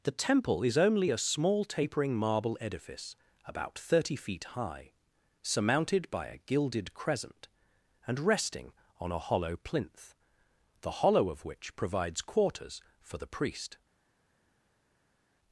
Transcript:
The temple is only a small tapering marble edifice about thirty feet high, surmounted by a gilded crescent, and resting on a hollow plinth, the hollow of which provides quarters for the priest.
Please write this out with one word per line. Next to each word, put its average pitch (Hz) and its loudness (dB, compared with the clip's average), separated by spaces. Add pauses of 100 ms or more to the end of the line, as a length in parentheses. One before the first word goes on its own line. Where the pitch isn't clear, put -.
The 147 0
temple 131 2
is 123 4
only 190 6
a 113 2
small 196 2
tapering 143 0
marble 110 2
edifice - -10 (280)
about 73 -8
thirty 165 2
feet - -6 (100)
high, 76 -6 (500)
surmounted 151 2
by 78 -4
a 64 -14
gilded 123 0
crescent, - -6 (580)
and 127 0
resting 143 0 (300)
on 87 -2
a 82 -2
hollow 85 0
plinth, - -6 (680)
the - -2
hollow 170 6
of 73 -8
which - -10
provides 87 -2
quarters - 0 (200)
for - -10
the - -8
priest. - -6 (1700)